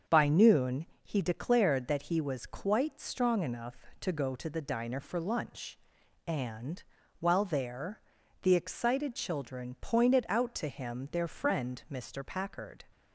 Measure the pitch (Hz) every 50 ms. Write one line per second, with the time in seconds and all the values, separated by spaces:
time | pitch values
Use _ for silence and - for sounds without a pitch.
0 | _ _ 160 156 147 143 151 170 220 233 190 139 127 127 123 139 165 - - _
1 | _ - - 208 165 - 170 - - - 240 240 214 165 139 131 127 123 151 139
2 | - - 170 165 147 143 135 123 - - - - - 196 208 226 285 311 - -
3 | - - - - 247 240 233 214 170 127 120 120 117 123 - - - - - -
4 | - 190 170 147 143 135 131 - - 156 151 165 147 - 131 117 117 117 123 135
5 | - - - 175 165 190 226 226 120 - - - - - - _ _ _ _ _
6 | _ _ _ _ _ - 165 143 127 117 110 110 117 139 175 - - _ _ _
7 | _ _ _ - 165 170 175 196 208 180 165 139 127 120 123 127 143 185 220 _
8 | _ _ _ _ _ _ _ _ - 185 180 175 - - - - - 240 254 269
9 | 285 285 233 - - - 165 143 131 - 131 127 123 127 127 _ - - - 233
10 | 240 247 254 262 240 - 190 226 254 233 - - - 143 - - 127 120 120 123
11 | 135 139 - 170 170 165 - - - 190 196 147 123 123 127 - - - 143 131
12 | 123 - - 139 135 - - 185 196 190 - - 110 90 65 - - - _ _
13 | _ _